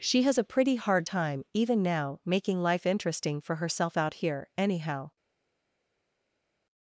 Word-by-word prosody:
She 255 -1 +5
has 275 -1 +4
a - - +4
pretty 260 +4 +2
hard 195 -7 +2
time 160 -7 -2
even 230 0 +2
now 155 -6 -1
making 185 +1 0
life 175 +1 +1
interesting 170 -6 -1
for 165 +2 -4
herself 170 +1 -1
out 155 -1 +1
here, 145 -6 -3
anyhow. 165 -8 -2
175 Hz, 140 wpm, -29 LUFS, 160-205 Hz, -, She